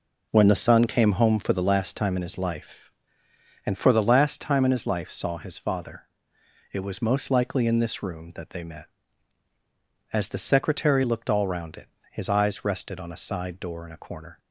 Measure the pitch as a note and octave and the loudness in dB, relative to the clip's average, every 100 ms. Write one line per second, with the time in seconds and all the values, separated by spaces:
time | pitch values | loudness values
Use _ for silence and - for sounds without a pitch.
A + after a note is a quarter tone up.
0 | _ _ _ G#2+ G2+ G2+ - A#2 A#2 - | _ _ _ 6 6 6 6 6 4 2
1 | G#2+ F#2 A2+ G#2+ - F#2+ F#2 G2 F#2+ - | 2 4 2 2 0 0 2 2 0 -2
2 | G2+ F#2 F2 - F#2 E2 - - - _ | -2 -2 -2 -2 -2 -6 -12 -20 -20 _
3 | _ _ _ _ _ _ - G2 C3+ A2 | _ _ _ _ _ _ -6 2 4 4
4 | G#2 B2+ C#3+ - - C#3 C3 B2+ A#2 F2 | 4 4 4 -2 0 0 2 0 -2 -4
5 | E2 - F2 E2 F#2+ - - F#2 D#2+ F#2 | -4 -4 -4 -6 -6 -6 -4 -6 -8 -16
6 | _ _ _ _ _ _ _ G2 F#2+ F#2+ | _ _ _ _ _ _ _ -6 -6 -2
7 | A2 C3+ - B2+ B2 C3 A#2 A#2 A2+ - | 0 0 2 2 2 0 2 2 0 -4
8 | F#2+ D#2+ E2+ E2+ E2 F2 E2 D#2+ - _ | -8 -8 -12 -12 -10 -10 -10 -12 -16 _
9 | _ _ _ _ _ _ _ _ _ _ | _ _ _ _ _ _ _ _ _ _
10 | _ A2 - G2+ - C3+ - - D3+ C#3 | _ -2 -2 -2 2 2 2 0 0 0
11 | B2+ A#2 - G#2 G2 F2 E2 - - _ | 0 -2 -2 -2 -2 -4 -8 -14 -20 _
12 | _ - G2 G2+ G#2 - G#2 F#2 - F2 | _ -8 0 2 2 0 -2 -4 -6 -8
13 | E2+ E2 - F#2+ F#2 F2+ F2+ E2+ E2 D#2+ | -8 -4 -2 -2 -6 -6 -8 -8 -10 -16
14 | - E2 D#2+ - _ | -12 -12 -14 -20 _